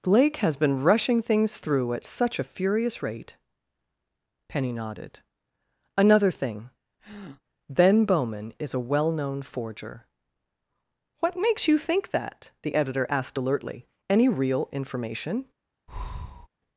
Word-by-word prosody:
"Blake 260 Hz, +11 st, +5 dB
has 160 Hz, -10 st, 0 dB
been 140 Hz, -3 st, +1 dB
rushing 215 Hz, -, +4 dB
things 220 Hz, -1 st, +1 dB
through 130 Hz, -5 st, -1 dB
at 120 Hz, -, -6 dB
such 240 Hz, -1 st, -1 dB
a -, -, 0 dB
furious 215 Hz, +5 st, -2 dB
rate," 110 Hz, +1 st, -7 dB, 1.1 s
Penny 130 Hz, -3 st, -3 dB
nodded. 110 Hz, -2 st, -9 dB, 0.8 s
"Another 205 Hz, -1 st, +6 dB
thing, 120 Hz, -5 st, -7 dB, 1.0 s
Ben 185 Hz, +10 st, +6 dB
Bowman 115 Hz, -, -1 dB
is 150 Hz, -4 st, -5 dB
a 125 Hz, -2 st, -3 dB
well 150 Hz, +5 st, +1 dB
known 140 Hz, -3 st, -4 dB
forger." 115 Hz, -5 st, -10 dB, 1.1 s
"What 345 Hz, +2 st, -1 dB
makes 430 Hz, -2 st, +3 dB
you 305 Hz, -, +7 dB
think 335 Hz, +6 st, -2 dB
that?" -, -, -5 dB
the 150 Hz, -, -4 dB
editor 135 Hz, -4 st, 0 dB
asked 135 Hz, -1 st, -2 dB
alertly. 130 Hz, -1 st, -3 dB, 0.2 s
"Any 220 Hz, +6 st, +5 dB
real 135 Hz, -, 0 dB
information?" 135 Hz, -, -5 dB
150 Hz, 120 wpm, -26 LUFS, 130-220 Hz, 1.1 s, you